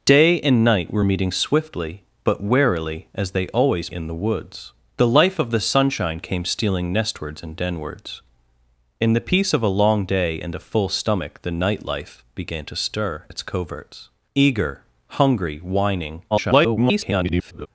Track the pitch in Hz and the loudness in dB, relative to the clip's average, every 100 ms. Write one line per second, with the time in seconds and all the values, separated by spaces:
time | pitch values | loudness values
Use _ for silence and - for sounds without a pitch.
0 | - 139 160 175 147 123 117 101 85 107 | 6 6 6 4 2 4 4 4 0 0
1 | 98 95 92 - - 151 151 90 82 95 | 2 2 0 -2 0 0 0 -6 -6 -8
2 | _ _ - 101 101 127 139 87 80 80 | _ _ -2 -2 0 2 2 0 -2 -6
3 | - - 95 92 92 113 139 90 80 87 | -8 -6 -2 -2 -2 0 2 0 -4 -6
4 | 80 82 104 98 - - - _ _ - | -6 -4 -2 -2 -6 -16 -18 _ _ 0
5 | 120 127 185 185 120 113 - 139 135 - | 4 4 4 0 -2 -2 0 2 2 0
6 | 87 82 - 90 87 - 107 92 87 95 | -4 -4 -4 -4 -2 -2 0 0 0 0
7 | 110 - 76 80 80 80 90 87 76 - | -2 -6 -10 -8 -12 -6 -4 -4 -6 -10
8 | - - _ _ _ _ _ _ _ _ | -14 -18 _ _ _ _ _ _ _ _
9 | 113 117 - 185 196 135 110 95 104 107 | 2 2 2 0 2 0 0 4 4 2
10 | 92 95 87 82 87 82 - 110 95 - | 0 0 0 -2 -6 -8 -2 -2 0 -2
11 | - 101 76 - 87 85 95 107 - 71 | -2 -2 -4 -8 -6 0 0 -2 -4 -6
12 | - - _ - 90 82 73 - - 107 | -8 -18 _ -12 -8 -8 -8 -8 -6 -4
13 | 104 76 - - - 95 85 73 - - | -4 -6 -12 -14 -6 -6 -4 -10 -12 -20
14 | - _ _ 139 139 110 76 69 _ _ | -20 _ _ 2 2 2 -4 -6 _ _
15 | _ - 139 113 85 73 85 95 101 95 | _ 2 2 4 -2 -6 -4 0 0 -2
16 | 76 80 _ 107 104 139 165 113 123 208 | -6 -10 _ -2 4 4 4 2 2 0
17 | - 98 87 90 - - - | 0 -2 0 0 -2 -16 -14